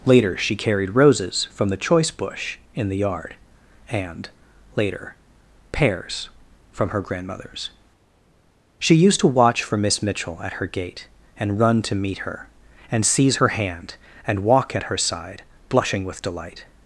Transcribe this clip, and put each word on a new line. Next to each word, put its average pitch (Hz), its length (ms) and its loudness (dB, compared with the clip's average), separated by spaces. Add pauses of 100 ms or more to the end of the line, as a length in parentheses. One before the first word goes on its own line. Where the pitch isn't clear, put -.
Later 123 300 6
she - 200 -2
carried 98 400 -2
roses 120 580 4
from 104 160 0
the 95 80 0
choice 160 320 2
bush - 480 -8 (160)
in 101 160 -2
the 95 80 -2
yard, 98 380 -4 (540)
and, 92 400 -6 (460)
later, 101 400 -2 (560)
pears - 580 -2 (420)
from 101 180 -2
her 104 120 -2
grandmother's. 92 680 -10 (1080)
She - 160 4
used 190 260 4
to 185 80 2
watch 120 340 4
for - 140 -4
Miss 104 260 0
Mitchell 101 400 -4
at 98 120 -8
her 98 120 -6
gate 90 420 -10 (300)
and 104 220 -2
run 113 220 4
to 104 140 -4
meet 98 240 -4
her, - 280 -10 (420)
and 110 160 0
seize 135 320 4
her 127 140 4
hand 92 460 -6 (320)
and 101 140 0
walk 120 340 4
at 101 100 -2
her 95 140 -4
side, 87 440 -6 (260)
blushing 107 360 0
with 90 160 -10
delight. 85 460 -10 (200)